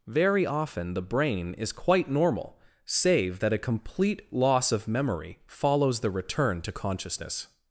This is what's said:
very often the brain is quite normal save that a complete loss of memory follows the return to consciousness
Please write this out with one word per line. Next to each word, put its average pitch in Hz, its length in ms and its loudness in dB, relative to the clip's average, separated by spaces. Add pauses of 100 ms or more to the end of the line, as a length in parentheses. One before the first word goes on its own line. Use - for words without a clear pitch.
very 185 400 2
often 110 480 -4
the 95 60 0
brain 95 540 -2
is 107 160 -6
quite - 380 2
normal 139 480 0 (280)
save 98 540 2
that 107 140 2
a 107 60 0
complete 185 640 -2 (100)
loss 127 380 4
of 107 160 -2
memory 107 580 -2
follows 139 540 2
the 110 100 0
return 92 540 -2
to - 80 -6
consciousness - 800 -6 (200)